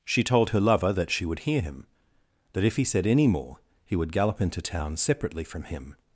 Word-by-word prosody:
She 120 - +2
told 120 -2 +3
her 110 -2 +1
lover 100 -3 +4
that 85 -4 -2
she - - 0
would 80 -1 -4
hear 150 -2 0
him, 70 - -11 0.7
that 95 - -2
if 110 - +2
he 135 - +2
said 105 -5 0
any 140 +6 +5
more 110 - -1 0.3
he - - -4
would 80 -1 -2
gallop 105 +4 0
into 90 -2 -2
town 80 -2 -6
separately 80 0 -1
from - - -11
him. 70 +1 -12
95 Hz, 225 wpm, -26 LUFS, 80-115 Hz, 0.7 s, any